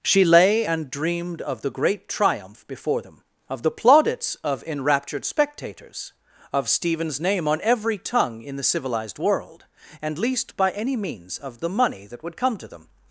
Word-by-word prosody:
She 195 -1 +6
lay 185 +7 +7
and 160 -5 -2
dreamed 170 +4 -3
of - - -5
the 140 - -3
great 200 -1 -1
triumph 105 - -1
before - - -3
them; - - -21 0.3
of 130 -2 -7
the 160 - +2
plaudits 285 +6 +5
of 140 -3 -2
enraptured 145 -2 -1
spectators; 295 0 -3 0.4
of - - 0
Stephen's 165 -4 +1
name 180 -1 0
on 155 +1 0
every 225 -1 +1
tongue 125 - -1
in 140 +1 -9
the 140 - -7
civilized 115 -7 -1
world; - - -2 0.3
and, 155 +1 -5
least 250 +3 -1
by 190 -1 +2
any 245 +6 -3
means, 105 - -6
of 130 -4 -11
the 170 - -2
money 205 - 0
that 120 +7 -14
would 170 0 -9
come 250 -4 0
to - - -12
them. 80 -1 -18
165 Hz, 180 wpm, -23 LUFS, 140-205 Hz, 0.4 s, lay